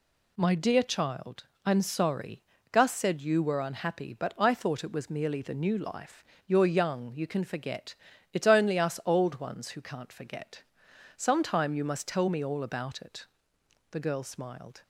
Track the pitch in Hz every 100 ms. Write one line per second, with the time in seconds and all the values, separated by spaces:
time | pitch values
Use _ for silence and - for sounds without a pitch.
0 | _ _ _ - 175 175 220 247 247 -
1 | 147 123 123 - _ _ - 196 185 -
2 | 170 135 - 110 _ _ _ 220 254 -
3 | 202 156 147 160 151 143 135 135 170 -
4 | 139 113 170 - 214 247 185 151 - 156
5 | - 151 151 143 135 135 170 214 - -
6 | - - _ - - 190 185 170 170 127
7 | 120 131 160 196 180 165 139 123 - -
8 | - - _ 180 214 214 208 180 170 -
9 | - 170 180 139 135 120 120 151 - 127
10 | 123 - 120 - - - _ _ _ -
11 | - - - 302 311 175 147 147 147 143
12 | - 190 185 165 139 143 131 123 131 -
13 | - - - _ _ _ _ _ _ 165
14 | 151 139 131 - 127 123 120 -